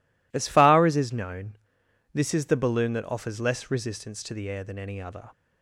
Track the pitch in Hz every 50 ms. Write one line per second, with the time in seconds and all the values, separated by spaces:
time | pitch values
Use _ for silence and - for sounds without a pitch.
0 | _ _ _ _ _ _ - 131 - - - 151 143 143 151 160 170 165 143 147
1 | 139 117 127 117 95 90 90 92 98 107 104 _ _ _ _ _ _ _ _ _
2 | _ _ _ 147 143 - - 160 143 - 156 127 131 123 117 117 117 117 117 117
3 | - - 123 113 - 117 104 110 117 120 123 - - - 135 127 110 120 101 -
4 | - 113 107 - - - 117 107 101 98 98 98 95 101 98 98 98 98 101 98
5 | 92 90 87 92 - 107 _ _ _ _ _ _